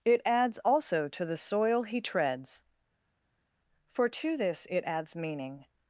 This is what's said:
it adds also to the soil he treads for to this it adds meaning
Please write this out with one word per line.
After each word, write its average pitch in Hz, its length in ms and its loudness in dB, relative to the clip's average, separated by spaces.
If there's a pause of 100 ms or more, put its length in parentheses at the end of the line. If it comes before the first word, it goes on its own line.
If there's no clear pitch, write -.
it 233 220 6
adds 240 400 4
also 190 440 2
to 175 160 -4
the 165 120 -2
soil 220 460 2
he 220 180 -4
treads 135 640 -2 (1200)
for 240 220 0
to 311 260 -2
this 190 340 -2
it 180 140 -2
adds 160 320 -6
meaning 139 500 -8 (240)